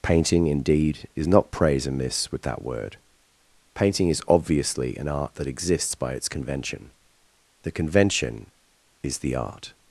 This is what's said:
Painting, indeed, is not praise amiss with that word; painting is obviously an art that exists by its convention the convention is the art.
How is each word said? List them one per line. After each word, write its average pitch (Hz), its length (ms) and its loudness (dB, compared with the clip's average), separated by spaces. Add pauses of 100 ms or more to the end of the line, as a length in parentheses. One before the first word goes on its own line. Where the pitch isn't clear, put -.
Painting, 85 460 4
indeed, 76 680 0
is 78 120 -4
not 90 240 6
praise 71 340 2
amiss 65 460 -4
with - 100 -8
that 60 220 -6
word; 60 340 -8 (760)
painting 98 340 2
is 78 180 0
obviously 71 720 2
an 73 100 -6
art 73 280 -4
that 71 120 -6
exists 80 480 -2
by 64 180 -6
its 64 140 -8
convention - 640 -8 (720)
the 82 80 -6
convention 78 760 2 (560)
is 67 160 -6
the 64 160 -2
art. - 380 -8 (160)